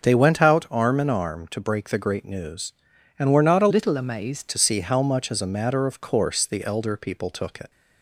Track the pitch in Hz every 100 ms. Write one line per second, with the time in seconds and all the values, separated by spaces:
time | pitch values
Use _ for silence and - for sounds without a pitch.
0 | 127 123 143 165 156 160 - 117 117 139
1 | 143 110 85 80 82 - 101 107 - 107
2 | 101 101 101 98 80 82 - _ _ _
3 | _ _ 139 147 151 185 208 202 214 143
4 | 127 110 107 143 - - - 107 87 131
5 | 139 131 - 110 92 101 117 135 135 -
6 | - 117 90 - - 104 - 107 110 104
7 | - 90 92 - 98 - - _ _ _